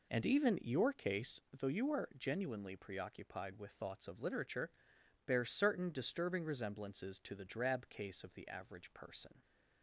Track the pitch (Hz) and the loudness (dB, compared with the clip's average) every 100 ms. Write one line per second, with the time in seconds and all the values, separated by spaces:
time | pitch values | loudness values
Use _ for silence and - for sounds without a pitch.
0 | _ 117 - 277 285 196 - 131 254 - | _ 0 4 6 6 4 2 4 4 4
1 | - 98 127 - _ - 135 175 277 294 | 0 2 0 -2 _ -2 0 2 2 0
2 | - 135 135 180 180 107 98 98 - 95 | -2 -2 0 0 0 -2 -4 -8 -4 -4
3 | 92 - - 92 98 104 101 - 98 95 | -4 -6 -8 -6 -6 -6 -10 -6 -6 -4
4 | - 92 143 254 - 123 160 _ - - | -8 -4 -2 -2 -2 -4 -4 _ -20 -20
5 | _ _ - 127 120 - 208 185 180 147 | _ _ 2 2 4 4 4 4 0 0
6 | 120 - 175 180 160 135 110 104 101 - | 0 0 0 0 0 0 0 -2 -4 -4
7 | 98 92 - 98 95 110 127 131 - - | -4 -6 -6 -8 -6 0 2 2 -2 -6
8 | 101 - 92 - - 95 95 101 - - | -4 -4 -8 -10 -10 -10 -10 -14 -14 -14
9 | - - - - _ _ _ _ | -10 -8 -8 -12 _ _ _ _